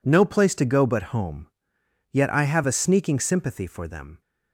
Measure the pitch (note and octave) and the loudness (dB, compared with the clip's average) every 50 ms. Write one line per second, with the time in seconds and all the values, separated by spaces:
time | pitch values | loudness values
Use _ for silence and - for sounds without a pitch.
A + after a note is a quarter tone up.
0 | _ B2+ D3+ F3+ G#3 G#3 - G#3+ G3+ F#3 - - D3 A#2+ B2+ C#3 C#3 A#2+ A#2+ A2 | _ 4 6 6 4 4 4 2 2 2 2 0 0 2 4 2 2 2 0 -2
1 | F#2+ - - A#2 G2 E2 D2 C#2+ D#2+ _ _ _ _ _ _ _ _ _ _ _ | -4 -4 -4 -4 -4 -4 -8 -12 -16 _ _ _ _ _ _ _ _ _ _ _
2 | _ _ - C3 C#3 - - C#3+ D3 C#3 D3+ E3 C#3+ F3 D#3 - - F3+ F#3 G3 | _ _ 0 0 0 2 0 0 0 0 0 0 0 0 -2 -2 0 2 2 2
3 | - - D3 B2+ - - F#3 F3+ - C#3 - - F#2+ E2 - - E2+ D#2+ E2 D#2 | 2 0 -2 -2 0 -2 -2 -2 -2 -4 -6 -6 -10 -10 -8 -10 -10 -10 -10 -14
4 | C#2 D2 D#2+ - _ _ _ _ _ _ | -14 -16 -20 -20 _ _ _ _ _ _